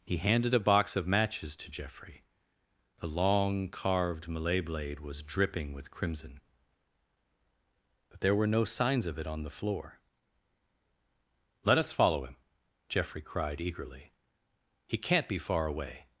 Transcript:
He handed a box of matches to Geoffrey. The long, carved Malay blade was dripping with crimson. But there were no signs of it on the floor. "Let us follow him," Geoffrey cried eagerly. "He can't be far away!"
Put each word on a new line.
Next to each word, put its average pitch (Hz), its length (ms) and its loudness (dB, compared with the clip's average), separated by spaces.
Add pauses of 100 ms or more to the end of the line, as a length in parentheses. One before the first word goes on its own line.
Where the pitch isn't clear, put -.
He 87 140 -2
handed 117 360 2
a 123 60 6
box 101 360 6
of 87 120 0
matches 98 500 0
to - 140 -12
Geoffrey. - 520 -12 (760)
The - 80 -6
long, 98 640 2
carved 87 580 0
Malay 82 320 0
blade 76 400 -4
was 73 240 -10
dripping 80 500 -2
with 71 180 -12
crimson. 78 480 -6 (1700)
But - 120 -12
there 98 140 4
were 107 120 2
no 110 180 4
signs 123 400 0
of 78 120 -4
it 78 80 -4
on 78 180 -4
the 73 60 -6
floor. 98 500 -6 (1600)
"Let 117 140 6
us 156 140 0
follow 80 340 4
him," 67 100 -14 (540)
Geoffrey 87 320 0
cried 76 400 -4
eagerly. 71 500 -8 (760)
"He - 120 -2
can't 170 300 0
be 95 100 -4
far 85 280 0
away!" 73 420 -6 (120)